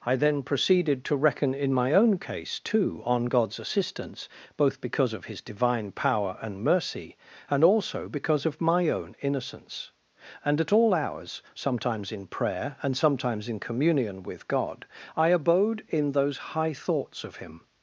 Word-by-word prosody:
I 125 +2 +2
then 145 +1 +2
proceeded 145 0 +2
to 150 - +1
reckon 140 -1 +2
in 135 0 0
my 130 +2 +2
own 205 0 +6
case 180 - -6
too 215 -2 0
on 120 0 +1
God's 120 -4 +1
assistance, - - -4 0.3
both - - +2
because - - 0
of - - -7
His - - -9
divine 115 -1 -1
power 100 0 0
and 100 -2 -7
mercy, 180 +2 0 0.3
and 145 +2 +4
also 205 +4 +3
because 150 0 -1
of 155 0 -2
my 170 0 +3
own - - -3
innocence; 140 0 -5 0.5
and 145 +2 +2
at 165 - -2
all 220 -2 +6
hours, 155 -4 -4
sometimes 115 -6 -3
in 100 -3 -8
prayer 140 +9 -3
and 130 -2 -1
sometimes 125 -7 +1
in 110 -3 -4
communion 120 - 0
with - - -10
God, - - -2 0.3
I 160 +2 +4
abode 180 +6 +3
in 145 -3 0
those 140 +1 -1
high 160 0 0
thoughts - - -3
of - - -11
Him. 80 +1 -15
140 Hz, 165 wpm, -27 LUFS, 120-160 Hz, 0.5 s, own